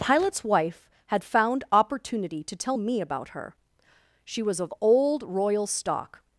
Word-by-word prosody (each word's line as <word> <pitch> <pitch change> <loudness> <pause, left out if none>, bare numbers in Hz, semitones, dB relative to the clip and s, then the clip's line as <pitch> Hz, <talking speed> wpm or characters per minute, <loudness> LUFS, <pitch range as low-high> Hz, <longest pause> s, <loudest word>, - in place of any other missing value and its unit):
Pilate's 325 +8 +3
wife 170 -7 0 0.2
had 205 -3 -1
found 235 +6 +2
opportunity 210 - +1
to 180 - -9
tell 260 +8 -2
me 225 -1 -2
about 135 -6 -6
her. - - -12 0.7
She 230 - -6
was 200 -4 -1
of 170 - -6
old 270 +7 +4
royal 205 +2 0
stock. - - -3
210 Hz, 150 wpm, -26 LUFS, 185-250 Hz, 0.7 s, old